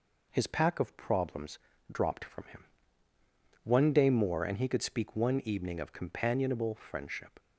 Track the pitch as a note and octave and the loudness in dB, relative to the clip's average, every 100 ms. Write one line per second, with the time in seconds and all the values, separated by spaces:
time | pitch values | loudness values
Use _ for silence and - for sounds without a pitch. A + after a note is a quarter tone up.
0 | _ _ _ - - - D#3+ - C3 - | _ _ _ -2 -2 2 0 2 -4 -4
1 | - G2 E2+ - D2 - _ _ - - | 0 0 0 -6 -12 -14 _ _ -12 0
2 | E2+ - - - - - - _ _ _ | 0 0 -10 -12 -14 -18 -20 _ _ _
3 | _ _ _ _ _ _ A2+ B2 D3+ C#3+ | _ _ _ _ _ _ 2 4 6 6
4 | C3+ B2 G2 E2+ F2 G2 B2+ B2+ - - | 6 4 2 0 -2 -2 -2 -2 -2 -4
5 | G#2+ G#2+ A#2+ C3+ A#2+ G2+ F2+ E2+ D2 - | -4 0 0 0 -2 -4 -4 -6 -8 -8
6 | F2+ - A#2 B2 C3+ A#2+ A2+ G#2+ - D2 | -10 -2 -2 0 -2 -2 -4 -6 -8 -10
7 | C#2+ - - - _ | -8 -12 -14 -20 _